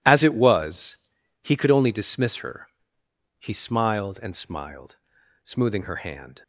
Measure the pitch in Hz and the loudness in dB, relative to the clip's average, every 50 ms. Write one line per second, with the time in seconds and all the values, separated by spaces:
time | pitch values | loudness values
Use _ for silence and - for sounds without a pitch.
0 | _ 131 143 139 156 156 - 110 120 123 107 82 78 78 85 - - - - _ | _ 6 6 8 6 4 4 6 6 6 6 4 0 -4 -8 -8 -10 -10 -12 _
1 | _ _ _ _ _ _ _ _ _ - 147 - - 139 139 139 131 120 107 107 | _ _ _ _ _ _ _ _ _ -2 -2 0 4 4 4 4 4 2 0 -2
2 | 104 - - - 127 117 - - - 65 - - - _ _ _ _ _ _ _ | -6 -6 -2 -2 -2 -2 -2 -6 -10 -12 -12 -14 -20 _ _ _ _ _ _ _
3 | _ _ _ _ _ _ _ _ - - 107 - - - 120 113 113 113 107 104 | _ _ _ _ _ _ _ _ -10 -8 -6 -6 -4 -2 0 0 0 0 0 -2
4 | 101 98 95 - - 98 87 - - _ 90 76 71 73 71 67 65 - - _ | -4 -6 -10 -10 -12 -10 -8 -8 -8 _ -10 -12 -12 -12 -16 -18 -20 -20 -20 _
5 | _ _ _ _ _ _ _ _ _ - - 123 123 117 104 98 87 - 85 76 | _ _ _ _ _ _ _ _ _ -8 -4 -2 -2 0 -2 -4 -6 -6 -10 -10
6 | - 87 71 69 67 64 65 - - | -10 -12 -14 -14 -16 -20 -20 -20 -20